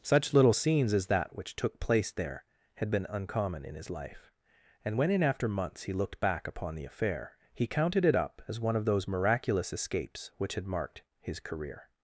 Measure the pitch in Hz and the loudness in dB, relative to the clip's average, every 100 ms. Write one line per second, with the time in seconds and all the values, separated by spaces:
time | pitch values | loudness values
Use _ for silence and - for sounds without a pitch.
0 | - 147 - 143 131 107 156 156 120 104 | 4 2 6 8 8 6 2 2 4 2
1 | 95 95 - - - - 117 - - 113 | 2 0 0 -8 -10 -4 -4 -4 2 2
2 | 101 - 78 - _ _ _ - 107 104 | 2 -4 -6 -8 _ _ _ -6 -2 -2
3 | 95 101 95 110 98 82 69 78 - 82 | -2 -6 -4 -2 -2 -4 -8 -10 -8 -8
4 | 71 - - _ _ _ _ _ 110 110 | -10 -14 -20 _ _ _ _ _ -4 0
5 | 160 196 151 - 117 98 87 - - 92 | 2 2 2 0 -2 0 -4 -6 -4 -2
6 | 98 - 98 85 - - 87 80 69 - | -2 0 -2 0 -6 -6 -6 -6 -10 -4
7 | 107 78 - _ _ - 120 - 165 190 | -2 -2 -8 _ _ -4 -2 0 0 2
8 | 175 101 76 - - 107 113 113 107 101 | 4 4 0 -8 -10 -4 -2 0 2 0
9 | 95 95 98 120 - 98 - - - 92 | 0 0 2 2 2 -2 -2 -6 -4 -4
10 | 67 - - _ 98 - 95 90 76 - | -6 -12 -16 _ -6 -4 -4 -4 -4 -10
11 | _ _ - 78 - 80 73 - - _ | _ _ -8 -8 -8 -8 -8 -10 -18 _